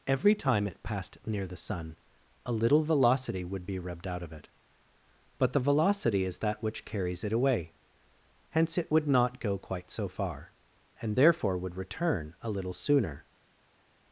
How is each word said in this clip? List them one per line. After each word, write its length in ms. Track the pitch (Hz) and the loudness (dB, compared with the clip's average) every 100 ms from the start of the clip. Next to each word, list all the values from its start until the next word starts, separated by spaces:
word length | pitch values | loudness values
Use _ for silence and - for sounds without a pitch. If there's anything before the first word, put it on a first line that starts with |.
| - | 0
Every 280 | 135 196 | 2 4
time 320 | 208 139 110 101 | 2 2 2 0
it 160 | - | -4
passed 340 | - 104 - - | -6 -6 -6 -8
near 200 | - 104 | -4 -2
the 120 | 92 90 | -2 -4
sun 380 | - 90 80 80 _ _ _ _ | -2 -2 -6 -12 _ _ _ _
a 60 | - | -4
little 320 | 113 117 151 | 0 4 4
velocity 600 | 156 147 120 131 - 95 | 2 2 4 2 -2 -4
would 240 | 90 95 | -4 -6
be 140 | 90 95 | -4 -6
rubbed 280 | 87 85 92 | -6 -6 -6
out 160 | 90 | -6
of 80 | 85 | -8
it. 160 | 80 - _ _ _ _ _ _ _ _ _ | -12 -18 _ _ _ _ _ _ _ _ _
But 140 | 127 | 0
the 60 | 135 | 2
velocity 640 | 131 143 175 202 120 101 | 2 4 4 4 2 2
is 140 | 92 - | 0 0
that 240 | 107 107 | -2 -2
which 220 | 107 - | -4 -4
carries 380 | - 104 90 90 | -6 -2 -2 -2
it 100 | 104 | -2
away, 400 | 113 135 110 80 _ _ _ _ _ _ _ _ | 2 2 0 -2 _ _ _ _ _ _ _ _
hence 260 | 160 165 - | 0 2 0
it 140 | 160 | 2
would 160 | 156 151 | 0 4
not 340 | 131 120 - | 4 2 0
go 160 | 107 | -2
quite 360 | 95 - 92 - | -2 -4 -6 -4
so 160 | - 101 | -4 -4
far, 460 | - 95 71 80 _ _ _ _ _ | -2 -4 -4 -12 _ _ _ _ _
and 160 | 110 107 | -2 4
therefore 420 | 131 127 101 92 | 4 4 0 0
would 180 | 90 87 | -4 -6
return 600 | 92 - 170 98 76 - | -8 -4 -2 -2 -4 -8
a 80 | 117 | -6
little 240 | 98 92 | -4 -4
sooner. 520 | - - 143 92 73 _ _ _ _ _ _ _ _ _ | -4 2 2 2 -6 _ _ _ _ _ _ _ _ _